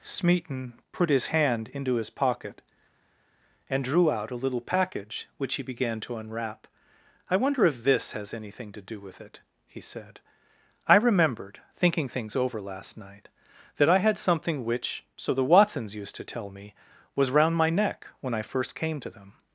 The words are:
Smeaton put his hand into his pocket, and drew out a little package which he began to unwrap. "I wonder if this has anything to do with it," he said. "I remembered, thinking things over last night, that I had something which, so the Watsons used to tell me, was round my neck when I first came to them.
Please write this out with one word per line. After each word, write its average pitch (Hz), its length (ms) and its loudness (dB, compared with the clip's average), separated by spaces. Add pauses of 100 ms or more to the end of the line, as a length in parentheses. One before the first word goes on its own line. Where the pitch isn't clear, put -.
Smeaton 139 680 0 (180)
put 175 200 0
his 131 160 4
hand 123 460 0
into 131 220 -2
his 113 140 -2
pocket, 120 520 -2 (1080)
and 139 120 0
drew 151 280 4
out 113 200 -4
a 123 60 -6
little 127 240 -2
package 120 680 -4 (120)
which 127 160 -2
he - 80 -6
began 117 400 -2
to 120 160 -8
unwrap. 110 500 -8 (640)
"I 185 80 2
wonder 269 260 2
if 127 200 2
this 127 280 4
has 104 220 -8
anything 110 400 -10
to 104 80 -12
do 101 180 -10
with 98 220 -14
it," - 180 -18 (260)
he - 140 -14
said. 104 400 -12 (680)
"I 175 100 8
remembered, 170 640 0 (140)
thinking 170 320 0
things 113 300 -6
over 127 240 0
last 98 380 -10
night, 101 320 -18 (480)
that 147 100 6
I 185 120 6
had 208 180 2
something 156 480 0
which, - 400 -4 (100)
so - 160 -4
the 131 100 2
Watsons 135 520 4
used 101 220 -8
to 107 80 -8
tell 104 260 -8
me, 98 240 -14 (420)
was 135 140 2
round 156 260 4
my 160 140 2
neck 196 380 -2 (120)
when 127 140 -2
I 110 80 -2
first - 340 -4
came 160 240 -4
to 107 120 -8
them. 98 240 -20 (200)